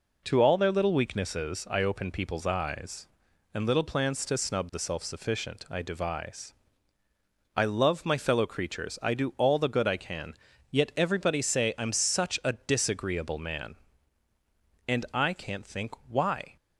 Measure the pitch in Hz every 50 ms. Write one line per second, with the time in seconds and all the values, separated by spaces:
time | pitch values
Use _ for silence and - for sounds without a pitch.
0 | _ _ _ _ _ - 139 127 117 135 170 190 196 196 196 196 196 202 180 139
1 | 120 - - 101 95 - - 85 78 78 87 - - - 104 98 98 98 98 -
2 | 98 92 - - 95 - 87 82 80 90 92 92 82 73 71 - - - - -
3 | - _ _ _ _ _ _ _ _ _ - 110 107 113 127 156 156 - - 139
4 | 135 139 135 - - - 139 127 - - 104 95 92 87 - 82 - - 87 85
5 | - - - - - 113 113 - - - 82 - - - - 90 85 87 85 80
6 | 87 85 82 78 80 82 - - - - _ _ _ _ _ _ _ _ _ _
7 | _ _ _ _ _ _ _ _ _ _ _ 104 110 107 104 110 131 151 175 165
8 | - 165 151 131 - - 123 117 110 - - - 92 85 - - 80 - - -
9 | - 113 120 123 135 131 - - 123 131 147 151 151 135 117 123 113 104 95 92
10 | - - 90 80 73 73 - _ - - - _ _ _ - 131 147 - - -
11 | 170 175 196 190 - 180 160 147 131 - - 135 117 113 107 - 113 113 107 -
12 | - - - - 180 - - - - 135 117 - _ - 139 123 - - 104 92
13 | - 95 90 85 80 78 80 76 80 82 80 73 60 55 - _ _ _ _ _
14 | _ _ _ _ _ _ _ _ _ _ _ _ _ _ _ _ _ - 123 120
15 | 117 - - 123 139 160 185 - - - 98 98 - - - 98 104 113 - -
16 | - 123 113 131 160 202 156 - - - - _ _ _ _